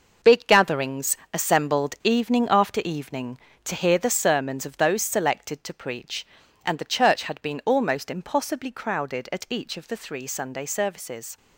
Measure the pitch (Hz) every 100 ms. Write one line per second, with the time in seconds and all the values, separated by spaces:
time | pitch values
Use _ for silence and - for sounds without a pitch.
0 | _ _ 226 240 - 202 185 143 135 135
1 | 139 - - 175 - 160 147 143 143 -
2 | 214 233 226 247 233 202 202 220 175 151
3 | 139 131 123 123 - _ - 170 180 175
4 | 240 - 180 147 135 135 143 - 156 208
5 | - 214 156 - - 147 - - 135 120
6 | - - - - _ _ - 160 - -
7 | 247 - - 151 151 147 - 269 196 139
8 | - 170 - 285 - 285 262 - 226 180
9 | 143 127 123 185 - 220 - - - 233
10 | - 139 131 - 131 131 143 - 202 165
11 | - 117 113 - _